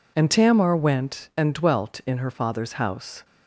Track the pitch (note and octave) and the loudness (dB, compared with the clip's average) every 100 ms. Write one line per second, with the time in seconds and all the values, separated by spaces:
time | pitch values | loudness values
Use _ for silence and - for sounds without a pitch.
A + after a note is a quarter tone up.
0 | _ - D#3 - A3+ A3+ F3+ E3+ D3+ C3+ | _ 0 2 4 4 6 4 2 2 0
1 | C3+ - - - D3+ D3 E3 A#2+ G2+ - | -2 -10 -10 -2 -2 0 0 0 -4 -8
2 | - B2+ C3 - A2+ A2+ A2+ - A2 F#2+ | -6 -4 -4 -4 -4 -4 -8 -4 -4 -4
3 | - - _ _ | -12 -20 _ _